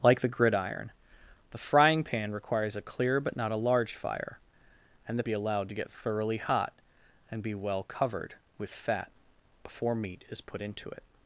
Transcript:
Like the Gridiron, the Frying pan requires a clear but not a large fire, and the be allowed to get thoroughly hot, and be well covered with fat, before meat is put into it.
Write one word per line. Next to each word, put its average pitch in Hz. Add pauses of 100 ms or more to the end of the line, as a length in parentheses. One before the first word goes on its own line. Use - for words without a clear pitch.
Like 123
the 123
Gridiron, 107 (600)
the 113
Frying 156
pan 107
requires 107
a 104
clear 131
but -
not 113
a 110
large 120
fire, - (680)
and 117
the 117
be 117
allowed 104
to 104
get 101
thoroughly 110
hot, 117 (580)
and 113
be 110
well 98
covered 107 (240)
with 104
fat, - (540)
before -
meat 101
is -
put -
into 104
it. - (220)